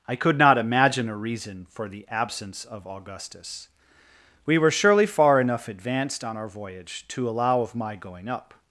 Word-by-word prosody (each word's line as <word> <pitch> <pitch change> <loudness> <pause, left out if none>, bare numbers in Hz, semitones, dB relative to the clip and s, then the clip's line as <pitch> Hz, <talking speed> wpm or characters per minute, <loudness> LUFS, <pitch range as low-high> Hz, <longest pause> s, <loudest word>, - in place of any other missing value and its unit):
I 120 - -4
could 165 +4 +1
not 140 -3 +7
imagine 125 +1 +2
a 105 - -8
reason 105 -4 -9
for 110 +3 -10
the 100 +1 -16
absence 110 -4 -6
of 105 -4 -16
Augustus. 95 0 -14 0.8
We 155 +2 +3
were 160 -1 +4
surely 205 +5 +5
far 150 -9 +4
enough 120 -2 -2
advanced 125 +7 -5
on 115 -1 -8
our 110 0 -9
voyage 95 -4 -14
to 125 -2 -5
allow 120 +2 0
of 115 +1 -8
my 110 -2 -7
going 90 +1 -17
up. 125 - -9
115 Hz, 180 wpm, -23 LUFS, 105-130 Hz, 0.8 s, not